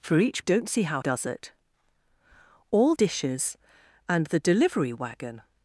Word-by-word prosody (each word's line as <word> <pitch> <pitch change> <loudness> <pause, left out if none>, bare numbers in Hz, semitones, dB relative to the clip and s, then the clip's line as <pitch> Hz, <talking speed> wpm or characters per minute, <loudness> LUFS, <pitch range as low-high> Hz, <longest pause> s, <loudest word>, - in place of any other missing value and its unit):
"For 160 -2 +2
each 240 +10 +1
don't 200 +6 0
see 225 - +1
how 145 -6 -3
does 130 -2 -2
it. - - -8 1.2
All 245 +10 +5
dishes, 145 - -1 0.5
and 170 -3 +1
the 170 - 0
delivery 175 - +2
wagon!" 115 -1 -10
165 Hz, 140 wpm, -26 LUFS, 130-210 Hz, 1.2 s, All